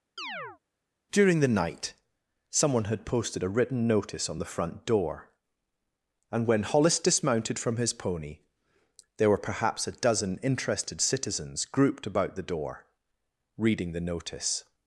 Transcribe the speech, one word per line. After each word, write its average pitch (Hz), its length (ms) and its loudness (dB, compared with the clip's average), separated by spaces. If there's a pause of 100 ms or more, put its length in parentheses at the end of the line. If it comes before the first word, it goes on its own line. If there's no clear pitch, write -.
(1120)
During 185 280 6
the 135 80 4
night 92 460 -2 (560)
someone 123 340 2
had 107 200 -4
posted - 380 -2
a 92 60 -2
written 117 400 0
notice 101 400 0
on 80 120 -6
the 82 120 -6
front - 340 -4
door, 87 460 0 (1000)
and 113 160 0
when 110 180 4
Hollis 151 360 4
dismounted 127 580 2
from 113 200 -2
his 117 160 0
pony 78 460 -6 (760)
there 107 140 6
were 98 140 4
perhaps - 440 -2
a - 40 -8
dozen 104 500 0
interested 123 580 -2
citizens 76 640 -4
grouped - 420 0
about 95 300 -2
the 95 60 -6
door, 76 440 -6 (680)
reading 104 360 0
the 85 100 -4
notice. - 600 -6 (240)